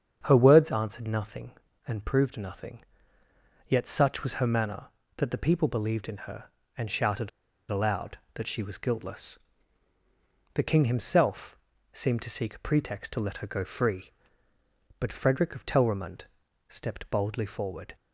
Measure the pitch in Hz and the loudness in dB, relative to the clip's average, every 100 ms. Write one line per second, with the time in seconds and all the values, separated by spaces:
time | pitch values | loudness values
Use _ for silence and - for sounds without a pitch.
0 | _ _ - 135 131 156 151 113 107 - | _ _ 4 8 10 10 8 -2 -2 -4
1 | 110 110 104 120 117 - _ _ - 110 | -2 -2 -4 -10 -14 -18 _ _ -6 -6
2 | - 135 139 - 95 - - 113 - _ | 0 2 2 -2 -10 -10 -14 -14 -20 _
3 | _ _ _ _ _ _ _ 127 - - | _ _ _ _ _ _ _ 0 0 2
4 | 139 - 127 - 120 117 107 98 - _ | 2 2 -6 -2 0 2 0 -6 -14 _
5 | _ - 127 123 139 175 139 113 107 113 | _ -6 -4 0 0 2 0 0 -2 -4
6 | 104 104 - - - _ _ - 110 - | -6 -10 -10 -12 -14 _ _ -8 -4 0
7 | 110 98 110 _ _ _ - 101 107 95 | 0 0 -6 _ _ _ -4 0 2 0
8 | 85 - _ - 110 - 101 - - 113 | -6 -14 _ -8 -6 -6 -6 -4 -4 -4
9 | 98 - - - _ _ _ _ _ _ | -6 -6 -8 -8 _ _ _ _ _ _
10 | _ _ _ _ _ - - 156 123 123 | _ _ _ _ _ -4 2 4 4 2
11 | - 180 120 - - - _ _ _ - | 2 4 2 -2 -16 -20 _ _ _ -4
12 | 139 120 113 - 113 - - 151 143 101 | -2 -2 -2 -4 -4 -8 0 0 0 -10
13 | - - 101 - 101 104 92 - 123 92 | -6 -4 -4 -6 -6 -6 -6 0 0 0
14 | - _ _ _ _ _ _ _ _ _ | -12 _ _ _ _ _ _ _ _ _
15 | 123 - 147 131 170 - - 143 120 98 | -6 0 0 2 -2 -2 0 2 4 0
16 | 87 90 - _ _ _ _ - 120 - | -6 -12 -20 _ _ _ _ -8 -8 -8
17 | - 107 104 107 104 - 98 85 90 - | -4 -2 0 -2 -6 -4 -6 -6 -12 -18
18 | _ | _